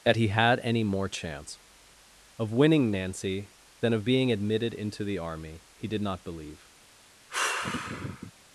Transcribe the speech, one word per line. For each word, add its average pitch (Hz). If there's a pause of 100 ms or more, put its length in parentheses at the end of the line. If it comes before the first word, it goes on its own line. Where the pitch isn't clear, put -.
That 117
he 113
had 117
any 117
more 98
chance 78 (800)
of 110
winning 139
Nancy 95 (300)
than 117
of 110
being 127
admitted 110
into 104
the 101
army, 80 (120)
he -
did 107
not 98
believe. 78 (1900)